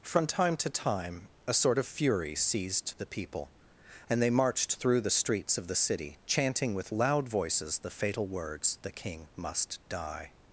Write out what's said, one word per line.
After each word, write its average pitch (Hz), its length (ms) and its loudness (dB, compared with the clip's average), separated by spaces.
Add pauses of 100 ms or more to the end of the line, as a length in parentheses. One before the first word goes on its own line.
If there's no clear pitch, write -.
From 165 260 2
time 175 300 2
to - 120 -2
time 90 600 -4 (180)
a 123 60 0
sort 123 240 4
of 135 100 0
fury 92 480 0
seized - 640 -2
the 104 80 -4
people, 85 480 -8 (560)
and 117 120 2
they 120 100 4
marched 127 440 2
through 123 240 4
the 104 180 2
streets - 400 0
of 92 100 -6
the 90 80 -2
city 80 500 0
chanting 131 480 0
with 95 180 -4
loud 131 380 2
voices 82 540 0
the 95 100 -6
fatal 104 360 -2
words, 80 540 -2
"The - 120 -6
king 80 440 -10
must - 520 -6
die!" 78 440 -6 (200)